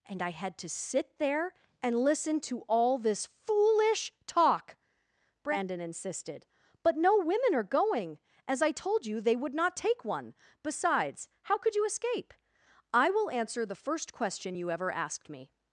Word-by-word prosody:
And 190 -3 -9
I 175 0 -1
had 185 +2 -8
to 175 - -9
sit 270 - -3
there 310 +4 0 0.3
and 245 -2 0
listen 305 +2 +2
to 250 -3 -6
all 235 +4 +3
this 220 -5 0
foolish 435 0 +3
talk! 335 -2 +4 0.7
Brandon 190 -11 -2
insisted: 170 +2 -8 0.4
"But 330 -1 +4
no 375 +6 +6
women 415 +5 +3
are 240 - +2
going; 220 - 0 0.3
as 265 +2 -1
I 310 -1 +5
told 405 +7 -1
you, 215 +1 -4
they 230 +1 +4
would 280 +4 -4
not 350 +3 +1
take 465 +7 0
one; - - -5 0.3
besides, 310 +4 0
how 405 - +2
could 445 0 0
you 420 0 +3
escape? 460 +3 -3 0.6
I 335 - +7
will 425 +3 +1
answer 230 -1 -2
the 200 -2 -8
first 305 - -5
question 195 -4 -4
you 175 -1 -4
ever 185 +2 -2
asked 165 -1 -5
me. 135 -2 -15
280 Hz, 170 wpm, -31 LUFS, -, 0.7 s, I